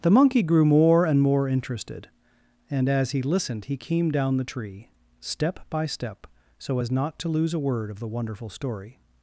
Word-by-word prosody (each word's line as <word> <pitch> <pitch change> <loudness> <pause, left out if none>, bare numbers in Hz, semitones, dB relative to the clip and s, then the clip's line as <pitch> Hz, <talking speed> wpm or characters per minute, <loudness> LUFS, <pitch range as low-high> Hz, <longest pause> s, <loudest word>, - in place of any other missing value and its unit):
The 170 - +3
monkey 260 +2 +7
grew 160 -4 +4
more 165 +3 +6
and 145 -4 +3
more 140 0 +3
interested, 130 -3 -5 0.6
and 135 -1 +1
as 135 -2 +1
he 135 -1 -1
listened 130 - -2
he 140 0 -4
came 165 +7 -1
down 135 -3 0
the 130 - -1
tree 110 -4 -10 0.3
step 150 - -3
by 155 0 -2
step 120 -8 -7 0.3
so 130 -2 -3
as 120 -1 -2
not 135 +4 -2
to 170 - -4
lose 160 +1 0
a 165 - -1
word 120 -7 -3
of 105 - -13
the 115 - -7
wonderful 110 -1 -7
story. 110 0 -9
135 Hz, 195 wpm, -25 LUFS, 120-160 Hz, 0.6 s, monkey